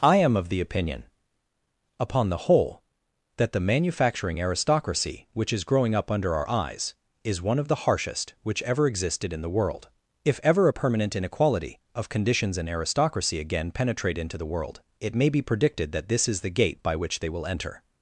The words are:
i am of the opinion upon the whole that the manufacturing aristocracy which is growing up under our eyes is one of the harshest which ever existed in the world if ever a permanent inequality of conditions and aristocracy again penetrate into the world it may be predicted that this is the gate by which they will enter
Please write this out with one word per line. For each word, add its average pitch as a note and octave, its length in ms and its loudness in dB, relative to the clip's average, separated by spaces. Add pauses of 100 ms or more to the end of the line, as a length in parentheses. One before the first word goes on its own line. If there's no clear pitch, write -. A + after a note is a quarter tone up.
i D#3 120 8
am D#3+ 200 6
of F2 140 0
the F#2 120 0
opinion E2 420 -2 (960)
upon B2 300 0
the E2+ 200 -4
whole A#2 320 4 (560)
that A#2 140 2
the G#2 80 -2
manufacturing A2+ 800 0
aristocracy F2+ 960 -2
which A2+ 200 -2
is G2+ 100 -4
growing B2+ 300 2
up G#2 160 0
under F#2+ 240 0
our D#2 160 -2
eyes - 480 -4 (300)
is G2 160 -2
one A2 180 0
of C#3+ 80 -4
the D3+ 160 -2
harshest - 500 -2 (100)
which A2 200 -2
ever C3 240 2
existed F#2 460 -2
in D#2+ 80 -6
the E2+ 80 -4
world F#2 400 -2 (340)
if C#3+ 180 2
ever E3+ 280 6
a D3 40 8
permanent A2 460 0
inequality F#2+ 640 0 (140)
of A#2 160 -6
conditions G#2+ 480 0
and E2 100 -4
aristocracy E2+ 720 0
again D#2+ 320 -2
penetrate G#2+ 460 -2
into D#2+ 180 -6
the E2 80 -6
world D#2 380 -6 (160)
it G#2 140 -4
may B2+ 160 4
be C#3 140 2
predicted G#2 480 0
that E2+ 180 -4
this A#2 180 2
is G#2 140 -2
the G2+ 80 -4
gate F#2 320 2
by E2 140 0
which E2 240 -4
they E2 100 -4
will D#2+ 160 -6
enter - 380 -6 (180)